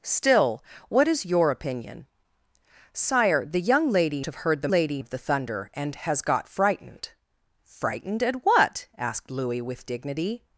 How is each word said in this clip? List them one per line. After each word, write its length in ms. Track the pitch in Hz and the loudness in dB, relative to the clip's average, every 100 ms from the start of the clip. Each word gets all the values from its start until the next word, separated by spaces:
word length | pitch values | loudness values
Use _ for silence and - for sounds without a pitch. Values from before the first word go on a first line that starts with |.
"Still, 600 | - - 269 240 131 110 - - - | -6 -2 4 4 4 0 -12 -20 0
what 180 | 226 302 | 2 2
is 180 | 320 | 0
your 260 | 170 175 156 | 2 4 4
opinion?" 560 | 127 143 127 117 113 - _ _ _ _ _ _ - _ | 2 -4 -6 -8 -14 -18 _ _ _ _ _ _ -20 _
"Sire, 520 | - - 254 214 151 | -8 -2 2 4 2
the 160 | 131 180 | 0 -2
young 300 | 180 269 320 | 2 2 4
lady 340 | 190 160 143 135 | 2 2 -2 -6
have 100 | - | -4
heard 260 | 165 151 | -2 0
the 60 | 143 | 2
lady 340 | 180 156 143 | 2 2 -4
of 120 | 120 | -6
the 80 | 131 | -8
thunder, 520 | - 139 120 104 98 | -2 -2 -2 -6 -8
and 220 | - 143 | -8 -8
has 280 | 143 - 147 | -6 -4 -2
got 260 | - 131 - | 0 -2 -2
frightened." 640 | - 196 180 123 110 - _ _ _ _ _ | 0 0 0 -10 -18 -18 _ _ _ _ _
"Frightened 580 | _ - 120 110 - 220 | _ -6 -4 -4 -6 -2
at 220 | 247 254 - | -2 0 2
what?" 420 | 480 151 - - - | 4 4 -2 -14 -8
asked 320 | 117 113 - | -6 -6 -8
Louis 320 | 131 127 120 | -4 -4 -4
with 240 | 120 123 - | -6 -10 -8
dignity. 580 | 120 143 143 185 240 _ | -8 -6 -4 -4 -6 _